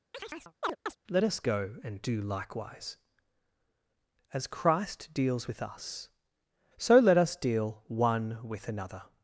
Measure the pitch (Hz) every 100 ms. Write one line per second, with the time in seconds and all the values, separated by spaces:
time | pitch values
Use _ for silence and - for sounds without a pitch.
0 | _ - - 320 - _ - 294 330 -
1 | - 180 214 - 127 104 98 131 123 98
2 | - 110 101 98 - 113 104 - - -
3 | _ _ _ _ _ _ _ _ _ _
4 | _ _ _ 139 - - 170 160 208 -
5 | - - 131 123 - 113 107 - - -
6 | - _ _ _ _ _ _ _ - 240
7 | 220 175 175 - 127 113 110 107 _ 113
8 | 117 113 110 110 113 107 - 107 92 92
9 | - _